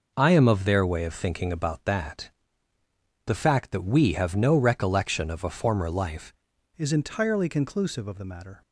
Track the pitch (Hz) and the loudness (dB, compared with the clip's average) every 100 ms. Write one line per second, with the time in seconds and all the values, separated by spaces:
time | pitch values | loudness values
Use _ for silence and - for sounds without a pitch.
0 | _ - 147 175 123 101 98 101 92 85 | _ 0 4 6 6 4 4 2 2 0
1 | 85 - 92 80 90 87 85 80 - 101 | -4 -4 -4 -2 -4 -2 -4 -4 -4 -4
2 | 76 - - _ _ _ _ _ _ _ | -4 -12 -16 _ _ _ _ _ _ _
3 | _ _ - - 156 135 - 98 92 143 | _ _ -6 0 2 2 -2 -6 0 4
4 | 123 80 90 98 123 160 123 117 95 95 | 4 2 -2 0 2 4 2 2 0 0
5 | - - 80 82 87 - 117 104 82 90 | -2 -4 -4 -4 -6 -2 -2 0 -2 -2
6 | 92 78 - _ _ _ _ - 147 156 | -4 -8 -16 _ _ _ _ -8 -2 -2
7 | - - 220 208 175 147 143 202 196 - | -2 -4 -2 0 0 -2 -2 -2 -4 -4
8 | 101 98 95 87 92 95 _ | -10 -10 -12 -12 -14 -18 _